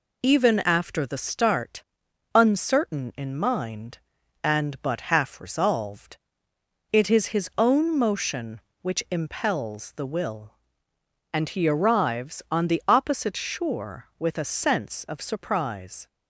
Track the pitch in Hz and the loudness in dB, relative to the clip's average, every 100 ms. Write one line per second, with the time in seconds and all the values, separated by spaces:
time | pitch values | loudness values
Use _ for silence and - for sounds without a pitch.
0 | _ _ 254 277 240 214 - 170 - - | _ _ 2 6 6 4 2 2 0 -4
1 | 139 185 - - 226 147 117 - _ _ | -4 -4 -6 0 2 0 -4 -14 _ _
2 | _ _ _ 226 226 202 - 269 - 147 | _ _ _ 6 6 4 2 0 0 -4
3 | 123 - 135 139 214 226 117 107 117 - | -6 -6 -6 -2 0 0 -4 -8 -12 -16
4 | _ _ _ _ 151 151 147 135 139 120 | _ _ _ _ 0 2 0 -4 -4 -4
5 | - 160 131 - 92 - 190 139 104 104 | 2 2 2 -8 -10 0 0 0 -4 -10
6 | - - _ _ _ _ _ _ _ 220 | -20 -20 _ _ _ _ _ _ _ 2
7 | 208 226 - 214 180 - 233 285 330 311 | 4 2 2 -2 -2 2 4 4 2 2
8 | 226 202 - 131 113 110 _ _ 185 185 | 0 0 -4 -6 -8 -12 _ _ -6 -6
9 | - 175 156 - 220 170 113 104 - - | -4 -4 -4 -4 -2 -2 -4 -8 -12 -8
10 | 135 160 156 110 107 _ _ _ _ _ | -4 -4 -4 -8 -16 _ _ _ _ _
11 | _ _ _ 156 156 190 160 151 202 226 | _ _ _ -4 -2 0 0 2 2 2
12 | 147 117 135 - - 160 165 170 - 247 | 2 -2 -6 -12 -4 -2 2 0 4 4
13 | - 285 214 - - - 339 151 104 98 | 4 -2 -2 -6 -8 -4 -4 -2 -6 -10
14 | - _ 165 - 151 - 302 202 98 - | -16 _ -2 -2 -4 0 0 0 -2 -12
15 | - 151 - 214 - 190 135 101 90 - | -10 -10 -6 -8 -2 -2 -2 -6 -12 -16
16 | - _ | -16 _